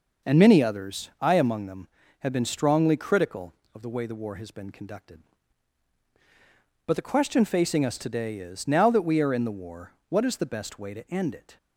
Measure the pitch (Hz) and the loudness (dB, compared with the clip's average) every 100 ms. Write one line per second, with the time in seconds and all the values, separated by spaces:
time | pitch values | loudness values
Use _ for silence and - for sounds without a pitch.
0 | _ _ 139 147 214 180 113 101 95 - | _ _ 2 8 10 8 6 -2 -10 -12
1 | - _ 139 180 123 110 98 95 90 _ | -14 _ 2 4 2 -2 -8 -12 -18 _
2 | _ _ 139 127 117 - 151 151 160 156 | _ _ -4 -2 -4 0 2 4 2 0
3 | - 196 165 101 87 _ _ 110 117 120 | 0 0 0 -4 -14 _ _ -14 -8 -8
4 | 117 110 107 95 104 - 101 - 101 101 | -8 -8 -10 -12 -14 -14 -16 -14 -16 -16
5 | _ 80 _ _ _ _ _ _ _ _ | _ -20 _ _ _ _ _ _ _ _
6 | _ _ _ _ _ _ _ _ - 247 | _ _ _ _ _ _ _ _ -4 -4
7 | - 269 277 285 208 180 170 156 131 - | 0 0 2 0 2 0 0 0 -2 -4
8 | 127 117 113 104 90 95 - 151 220 233 | -8 -6 -6 -8 -12 -10 0 4 4 2
9 | 170 156 143 123 117 101 87 85 90 _ | 0 0 0 -2 -4 -6 -12 -14 -18 _
10 | _ 185 254 - 147 110 101 - 101 101 | _ -2 -2 -4 -6 -6 -10 -12 -14 -14
11 | - 185 170 87 _ _ _ | -8 -6 -4 -6 _ _ _